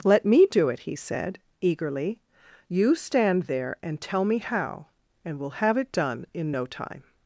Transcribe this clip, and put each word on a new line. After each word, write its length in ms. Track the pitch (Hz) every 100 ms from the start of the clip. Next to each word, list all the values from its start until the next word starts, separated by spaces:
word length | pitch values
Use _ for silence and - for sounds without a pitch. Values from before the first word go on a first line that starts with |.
"Let 220 | - 202
me 220 | 202 254 392
do 220 | 214 143
it," 100 | 123
he 140 | -
said, 420 | 143 - 120 - 185 _ _
eagerly, 580 | 185 160 156 139 160 226 _ _ - - _
"You 260 | 180 220
stand 500 | 330 - 262 208 185
there 300 | 170 131 127 -
and 180 | 165 151
tell 240 | - 190
me 140 | 196 226
how, 480 | - 226 143 - 156 _ _ _
and 160 | 170 143
we'll 180 | 139 -
have 180 | 214 226
it 140 | 262
done 340 | - 143 117 165
in 200 | 180 156
no 160 | 135 123
time." 360 | - - 139 _ _